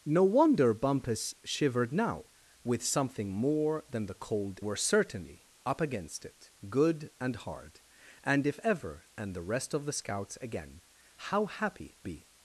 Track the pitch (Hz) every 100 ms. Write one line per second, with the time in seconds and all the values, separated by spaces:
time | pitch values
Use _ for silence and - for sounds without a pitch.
0 | - 160 190 240 320 214 123 107 135 139
1 | - 110 - - - - 147 120 120 156
2 | 226 80 - - - - 117 117 - 151
3 | 131 - 101 98 135 151 151 156 - 113
4 | 98 95 - 107 101 95 104 101 - 214
5 | 190 104 76 87 - _ 127 139 160 117
6 | 80 - - - - - 98 117 160 156
7 | 151 _ 127 107 - 76 78 - - -
8 | - - 135 139 139 - 226 180 87 73
9 | - - 104 90 85 123 - 151 147 -
10 | - 101 101 - 127 101 73 73 - -
11 | - - - 196 208 - 214 - 73 -
12 | 104 78 - _